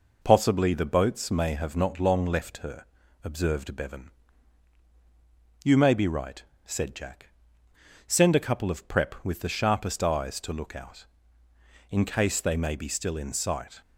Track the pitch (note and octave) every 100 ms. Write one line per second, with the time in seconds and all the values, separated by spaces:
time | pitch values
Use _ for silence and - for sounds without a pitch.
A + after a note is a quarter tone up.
0 | _ _ - G#2+ - F#2 F#2 E2 D2+ F2+
1 | G#2 - - F2 E2 D2 D#2+ E2 F2+ -
2 | F#2+ F#2 F2+ E2+ - - D2+ D2+ - _
3 | _ _ E2 D2+ E2+ D2+ C2+ C#2+ C#2 C2+
4 | C2 _ _ _ _ _ _ _ _ _
5 | _ _ _ _ _ _ C#3 C3+ C#3+ A2
6 | G2 D#2 C2 - - _ - - D2 -
7 | C2 - - _ _ _ _ _ - -
8 | - - F3 D#3 - B2 G2 E2 _ F2+
9 | D2+ - G2 E2+ F2 - G#2+ G#2 F#2+ -
10 | F2 D#2 C2+ - - D#2 D2 D2 C2 -
11 | - _ _ _ _ _ _ - _ G2+
12 | G2 - G2+ - - E2 D#2+ D2 D2 -
13 | F#2 D#2 C#2 - - D2 B1 - _